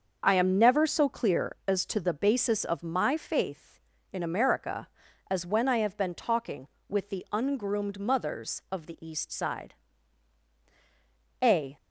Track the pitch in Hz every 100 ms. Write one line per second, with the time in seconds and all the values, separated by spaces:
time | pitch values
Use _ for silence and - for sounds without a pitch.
0 | _ _ - 190 185 185 233 254 311 -
1 | 285 - 220 170 110 - - 185 - -
2 | 170 156 202 247 - 220 - 165 170 170
3 | 214 320 - 311 190 147 - _ _ _
4 | _ 190 170 175 262 - - 104 - _
5 | - _ _ 185 175 214 269 240 214 -
6 | 185 170 - 233 - 147 135 _ _ 202
7 | - 190 - 214 262 269 202 208 208 190
8 | 202 262 147 120 - - _ 185 156 165
9 | 165 156 - - 160 117 - - _ _
10 | _ _ _ _ _ _ _ _ _ _
11 | _ _ _ _ 254 180 139 143 _